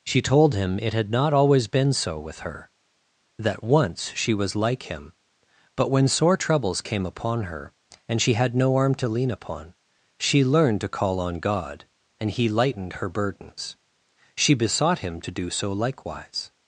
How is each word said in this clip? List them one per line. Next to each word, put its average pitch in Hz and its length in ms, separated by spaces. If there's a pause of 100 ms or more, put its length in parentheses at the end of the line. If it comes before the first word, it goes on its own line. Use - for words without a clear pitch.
She - 180
told 143 340
him 95 240
it 110 140
had 110 160
not 135 240
always 139 340
been 135 260
so 80 260
with 78 200
her; - 300 (680)
that 107 260
once 117 520
she - 180
was 98 220
like 113 280
him; 80 300 (640)
but 123 160
when 135 160
sore 165 280
troubles 123 460
came 101 240
upon 117 380
her, 78 280 (360)
and 113 120
she 120 140
had 117 220
no 131 200
arm 135 200
to 127 140
lean 120 220
upon, 80 420 (460)
she 143 240
learned 131 380
to 101 80
call 95 300
on 87 200
God, 85 460 (340)
and 107 120
he 117 180
lightened 104 440
her 101 160
burdens. 95 680 (580)
She - 200
besought 127 440
him 82 220
to 90 140
do 90 180
so 101 220
likewise. - 800 (140)